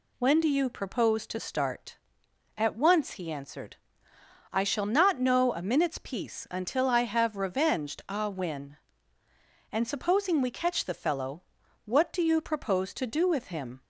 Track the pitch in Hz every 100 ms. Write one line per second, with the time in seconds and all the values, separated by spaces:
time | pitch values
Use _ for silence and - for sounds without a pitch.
0 | _ _ 254 311 320 277 262 - 190 -
1 | 226 220 - - - - 139 - - -
2 | _ _ _ _ _ - 214 196 302 359
3 | 262 - 165 151 139 - 107 - _ _
4 | _ _ - - _ 190 202 - 202 240
5 | 392 269 254 254 254 175 180 269 339 -
6 | - 226 165 - - 185 185 262 262 240
7 | 240 226 226 208 190 220 311 185 147 -
8 | - 202 214 185 175 143 139 143 _ _
9 | _ _ _ _ _ _ _ 220 233 262
10 | - 392 392 320 254 - 349 - - 170
11 | 165 139 131 156 _ _ _ _ - 247
12 | 339 - 330 320 - 302 - 185 190 -
13 | 247 294 370 302 - 170 123 127